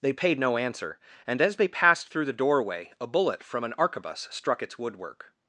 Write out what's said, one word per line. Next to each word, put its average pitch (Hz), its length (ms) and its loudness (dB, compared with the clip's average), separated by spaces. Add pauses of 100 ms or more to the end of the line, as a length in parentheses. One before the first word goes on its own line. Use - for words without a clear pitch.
They 139 120 2
paid 156 260 2
no 127 180 2
answer, 117 420 -4 (280)
and 123 140 0
as 202 160 2
they 202 100 2
passed 175 400 4
through 156 180 -2
the 139 80 -2
doorway, 117 680 0
a 120 60 -6
bullet 139 380 0
from 120 200 -4
an 117 140 -6
arquebus 110 540 -4
struck - 300 -2
its - 160 -10
woodwork. 95 560 -10 (140)